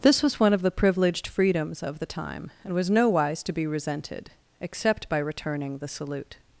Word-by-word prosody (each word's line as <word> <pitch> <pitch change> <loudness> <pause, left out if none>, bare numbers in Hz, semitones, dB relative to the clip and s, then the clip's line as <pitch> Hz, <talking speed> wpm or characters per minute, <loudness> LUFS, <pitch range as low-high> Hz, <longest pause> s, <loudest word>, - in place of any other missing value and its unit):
This 280 +2 +7
was 290 -3 +2
one 215 -2 +7
of 205 -3 +2
the 185 - +3
privileged 185 -2 +2
freedoms 170 -5 0
of 140 +3 -6
the 160 - -6
time, - - -9
and 185 - -6
was 180 +1 0
nowise 170 -9 +3
to 185 - -4
be 160 -1 -2
resented, 150 -1 -6 0.3
except 220 -1 -1
by 155 - 0
returning 145 -2 -5
the 145 +1 -9
salute. 140 0 -8
165 Hz, 190 wpm, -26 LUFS, 150-195 Hz, 0.3 s, This